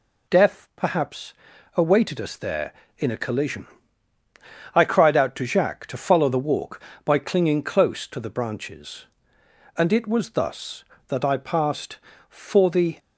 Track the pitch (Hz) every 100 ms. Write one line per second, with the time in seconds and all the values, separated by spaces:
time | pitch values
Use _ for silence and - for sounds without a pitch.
0 | _ _ _ 175 196 - _ _ 170 175
1 | 143 - - _ - - _ - 165 202
2 | 226 135 98 - 98 78 73 _ _ _
3 | 135 110 - 123 147 101 - - _ _
4 | _ _ _ _ - - - 175 165 -
5 | 160 147 135 - 123 196 123 - - -
6 | - 175 143 127 147 113 71 - - -
7 | - 147 143 185 165 151 147 - 165 -
8 | - - 110 127 117 107 - 76 73 -
9 | - _ _ _ _ _ - - 165 226
10 | 220 233 - - 85 - - - _ _
11 | _ 131 139 139 - 170 151 - - -
12 | - - _ - - 202 185 180 175 165
13 | _